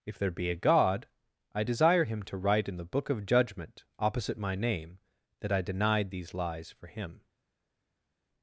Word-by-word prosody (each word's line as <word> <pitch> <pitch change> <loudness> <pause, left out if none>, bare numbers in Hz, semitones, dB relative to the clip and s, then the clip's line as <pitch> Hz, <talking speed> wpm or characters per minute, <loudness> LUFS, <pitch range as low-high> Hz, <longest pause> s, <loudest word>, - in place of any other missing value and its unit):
If 105 - -9
there 100 -2 0
be 90 +1 -3
a 85 - 0
God 100 - +4 0.5
I 105 - 0
desire 160 +10 +5
Him 110 -6 -4
to 95 - -7
write 100 +2 +2
in 95 - -5
the 85 - -7
book 135 +11 -3
of 105 -7 -1
judgment 105 -8 +1
opposite 110 +1 -1
my 95 -2 -3
name 95 -5 -3 0.4
that 105 - -4
I 95 -1 +3
denied 100 +2 +1
these 90 -3 -9
lies 85 -2 -5
for 85 - -18
Him. 95 -3 -10
100 Hz, 180 wpm, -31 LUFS, 90-110 Hz, 0.5 s, desire